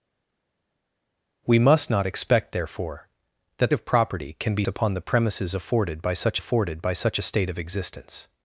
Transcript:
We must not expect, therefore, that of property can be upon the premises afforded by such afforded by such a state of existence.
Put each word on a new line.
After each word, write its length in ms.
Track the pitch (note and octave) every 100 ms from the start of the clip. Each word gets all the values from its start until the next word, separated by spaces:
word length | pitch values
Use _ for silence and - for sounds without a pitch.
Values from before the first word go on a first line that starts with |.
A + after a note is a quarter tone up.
| _ _ _ _ _ _ _ _ _ _ _ _ _ _ -
We 120 | A#2
must 320 | B2+ D#3 -
not 160 | G#2+ F#2+
expect, 460 | - - A#2 -
therefore, 560 | F#2 E2 - E2+ D2 _ _ _ _ _ _
that 120 | B2
of 120 | C#3+
property 520 | - A#2+ A2+ F2 C#2+ -
can 140 | A2
be 120 | G#2 F#2+
upon 260 | - A2
the 80 | F#2
premises 540 | - B2 A2+ - F2+
afforded 460 | F#2 - A#2 F#2 D#2+
by 120 | F2+
such 260 | F2+ A2+
afforded 460 | - - A#2+ F#2 D#2+
by 120 | F#2
such 260 | F2+ F#2+ -
a 40 |
state 260 | - G#2+ F2+
of 80 | F2
existence. 680 | E2 G2 - - - - - _ _